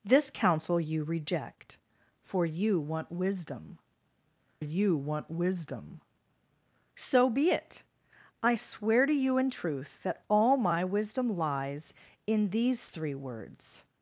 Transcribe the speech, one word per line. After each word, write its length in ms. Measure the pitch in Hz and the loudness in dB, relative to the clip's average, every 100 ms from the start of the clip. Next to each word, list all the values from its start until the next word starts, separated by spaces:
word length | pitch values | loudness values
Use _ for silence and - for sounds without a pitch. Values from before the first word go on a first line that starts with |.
This 280 | 196 269 294 | 6 4 4
counsel 460 | - 208 160 - 175 | 0 2 2 0 -2
you 240 | 156 156 | 0 -2
reject, 720 | 151 165 147 165 120 - - - _ _ _ _ | -2 -4 -2 -2 -4 -12 -20 -20 _ _ _ _
for 220 | - 185 | -4 0
you 360 | 170 156 214 185 | 0 0 0 0
want 320 | 147 160 - | 0 -4 -4
wisdom 680 | 170 185 196 160 135 113 165 _ _ _ _ _ _ _ _ | -4 -2 -2 -8 -10 -12 -18 _ _ _ _ _ _ _ _
you 380 | 147 165 208 156 | -4 0 2 2
want 340 | 143 151 - | 0 -4 -4
wisdom. 680 | 165 175 185 156 123 73 151 _ _ _ _ _ _ _ _ _ | -2 0 0 -6 -10 -10 -16 _ _ _ _ _ _ _ _ _
So 360 | - - 254 247 | -16 0 4 4
be 220 | 226 320 | 2 2
it! 320 | - - - _ _ _ - - _ | 0 -4 -20 _ _ _ -20 -20 _
I 120 | 233 | 0
swear 520 | 240 - - 214 226 269 | 0 -4 -6 2 4 4
to 80 | |
you 240 | 294 262 254 | 2 2 2
in 120 | 262 | 0
truth 540 | - 175 143 139 - | -2 -4 -4 -8 -6
That 200 | - - _ | -6 -6 _
all 280 | 208 233 269 | 4 4 4
my 260 | 202 170 | 2 0
wisdom 540 | 185 202 214 - 247 180 | 0 0 -2 -2 0 0
lies 560 | 160 139 135 143 - - - _ - | 0 0 -2 -6 -10 -20 -20 _ -2
in 240 | 214 208 | 2 2
these 360 | 208 247 247 - | 2 2 0 -6
three 260 | 165 156 | -6 -4
words. 720 | 139 135 117 92 - - - _ _ | -4 -6 -8 -10 -14 -20 -20 _ _